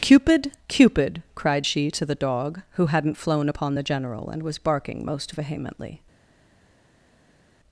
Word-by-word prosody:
"Cupid, 280 Hz, +1 st, +7 dB, 0.2 s
Cupid!" 170 Hz, -, +5 dB
cried 145 Hz, -2 st, 0 dB
she 150 Hz, +1 st, +1 dB
to 160 Hz, -, -3 dB
the 145 Hz, -, -2 dB
dog, 140 Hz, +6 st, -3 dB
who 180 Hz, -2 st, +2 dB
hadn't 155 Hz, -1 st, 0 dB
flown 150 Hz, -3 st, 0 dB
upon 145 Hz, -1 st, -2 dB
the 140 Hz, 0 st, -2 dB
General, 130 Hz, -5 st, -5 dB
and 160 Hz, -2 st, -8 dB
was 155 Hz, -1 st, -6 dB
barking 150 Hz, -3 st, -3 dB
most 145 Hz, -2 st, -6 dB
vehemently. 145 Hz, -3 st, -9 dB
150 Hz, 140 wpm, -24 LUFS, 140-160 Hz, 0.2 s, Cupid